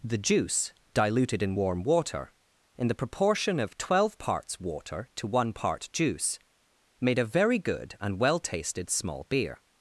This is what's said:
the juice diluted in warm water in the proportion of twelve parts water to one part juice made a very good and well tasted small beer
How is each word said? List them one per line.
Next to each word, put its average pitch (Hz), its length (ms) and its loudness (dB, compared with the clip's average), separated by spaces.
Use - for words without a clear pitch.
the 113 140 -2
juice 107 560 2
diluted 113 500 2
in 95 140 0
warm 92 280 0
water 127 480 0
in 123 100 -2
the 113 80 0
proportion 196 640 0
of 107 200 -4
twelve 202 400 0
parts - 420 -4
water 87 560 -6
to 113 100 -6
one 117 280 0
part - 360 -4
juice - 480 0
made 123 180 2
a 120 60 2
very 202 340 2
good 87 400 -4
and 98 220 -4
well 131 180 4
tasted 87 520 -6
small 73 400 -4
beer 92 300 0